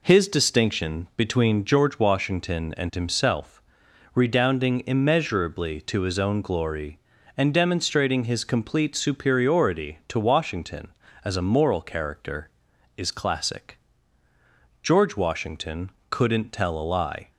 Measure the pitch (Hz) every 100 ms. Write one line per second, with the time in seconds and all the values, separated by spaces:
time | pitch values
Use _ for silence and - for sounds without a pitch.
0 | - 190 196 151 - 123 113 - 80 80
1 | 90 - 110 123 113 107 101 143 143 -
2 | 104 95 - 95 - 85 80 80 87 90
3 | 87 - 131 80 - _ _ _ _ _
4 | _ 127 120 123 127 131 127 123 123 131
5 | 143 165 147 101 85 90 82 78 - 104
6 | 92 90 98 104 98 87 80 78 76 78
7 | _ _ - - 143 151 175 175 - 147
8 | 135 127 117 117 - 123 107 160 151 -
9 | - 139 139 127 127 170 117 82 73 78
10 | - 117 107 147 156 90 - - - _
11 | - - 101 92 92 123 151 90 - 82
12 | 73 73 - 73 78 _ _ _ _ -
13 | 90 - 98 80 - - - - _ _
14 | _ _ _ _ _ _ _ _ - 175
15 | 208 104 85 80 - 80 - 80 95 _
16 | _ - 120 113 110 - 92 80 80 90
17 | 78 - -